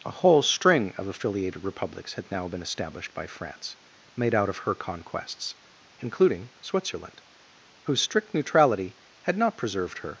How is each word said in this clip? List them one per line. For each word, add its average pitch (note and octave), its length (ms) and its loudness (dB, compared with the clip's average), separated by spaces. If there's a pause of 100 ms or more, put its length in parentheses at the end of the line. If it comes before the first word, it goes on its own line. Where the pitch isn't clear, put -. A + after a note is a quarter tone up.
A - 80 -8
whole E3 300 6
string B2+ 560 4
of G2 100 -6
affiliated F#2+ 560 -2
Republics - 520 -6
had - 160 -8
now F#2 160 -4
been F2+ 140 -6
established E2+ 520 -8
by D#2+ 140 -8
France, - 500 -12 (380)
made A#2+ 180 2
out G2+ 160 4
of F#2+ 100 -6
her G#2 140 0
conquests, - 800 -8 (440)
including A#2+ 500 2 (100)
Switzerland, - 640 -6 (640)
whose C#3 180 0
strict - 320 0
neutrality C3 600 4 (260)
had F3+ 160 0
not A3 200 0
preserved F#2+ 420 -4
her. E2 100 -8 (100)